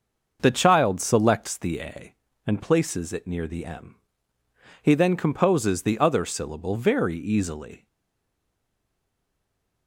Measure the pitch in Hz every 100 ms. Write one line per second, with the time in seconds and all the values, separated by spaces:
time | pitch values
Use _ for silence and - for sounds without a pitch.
0 | _ _ _ _ 131 123 180 175 117 90
1 | - 117 113 104 - - 90 80 78 -
2 | - _ _ _ - 101 - 165 160 92
3 | 82 90 - 87 80 82 71 80 - -
4 | _ _ _ _ _ _ - - - 147
5 | 180 180 160 - 190 175 107 90 107 110
6 | 156 123 82 - 76 78 90 110 135 269
7 | 107 82 98 107 85 76 64 - _ _
8 | _ _ _ _ _ _ _ _ _ _
9 | _ _ _ _ _ _ _ _